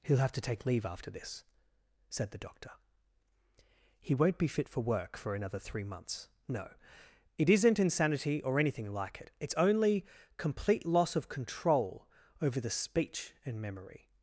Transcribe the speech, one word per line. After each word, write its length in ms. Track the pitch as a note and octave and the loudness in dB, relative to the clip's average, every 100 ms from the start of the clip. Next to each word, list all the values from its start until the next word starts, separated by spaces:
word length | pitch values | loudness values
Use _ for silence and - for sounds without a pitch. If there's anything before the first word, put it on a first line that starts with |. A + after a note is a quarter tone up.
"He'll 160 | - C3 | 2 2
have 160 | C3+ | 2
to 80 | - | -2
take 240 | A#2+ A2+ C3 | -4 -4 0
leave 200 | A#2+ G#2 | 0 0
after 240 | F2 - | -8 -10
this," 340 | G2 - - _ _ _ _ _ _ _ | -12 -12 -14 _ _ _ _ _ _ _
said 220 | - G#2 | -6 -4
the 60 | F#2+ | -6
Doctor. 340 | - - - - _ _ _ _ _ _ _ _ _ _ _ _ | -12 -14 -18 -18 _ _ _ _ _ _ _ _ _ _ _ _
"He 140 | - | -2
won't 240 | C3 E3 F3+ | 4 4 4
be 100 | E3 | 0
fit 220 | - - | 0 -2
for 120 | - | -4
work 360 | A#2 G#2+ F2 - | 0 -2 -2 -8
for 180 | A2 G2+ | -6 -4
another 240 | G2 G2 | -4 -6
three 240 | - A2 | -6 -8
months. 460 | G2+ F2+ - - - _ - | -8 -10 -10 -12 -12 _ -8
No; 260 | A#2 - - - - - _ _ - | -8 -8 -16 -20 -20 -20 _ _ 0
it 140 | D#3 | 6
isn't 280 | G3+ A#3 G#3+ | 8 8 6
insanity 640 | F#3 - D#3 D3 D3 D3 | 2 4 2 2 0 -2
or 180 | C3 C3+ | 0 2
anything 320 | D3+ B2 G#2 | 2 0 -6
like 280 | G2+ F#2+ - | -6 -6 -10
it. 120 | - _ | -18 _
It's 140 | D3 | -6
only 500 | - F#3 G#3+ G#3+ G#3 - - - - | 2 4 4 4 2 -2 -20 -20 -4
complete 500 | D#3 - - G#3 E3 | -4 0 2 2 4
loss 300 | E3+ E3+ D#3+ | 2 4 0
of 100 | - | -4
control 840 | C#3 B2 - E3+ C#3+ F#2+ - _ _ _ _ | -8 -8 -2 2 4 2 -6 _ _ _ _
over 200 | D3 B2 | -2 -2
the 100 | A2+ | -4
speech 640 | - - E3 - - - _ | -6 -2 -2 -2 -6 -12 _
and 160 | C#3 A2 | -10 -8
memory. 480 | G#2+ F#2+ F#2 - _ _ | -8 -10 -14 -18 _ _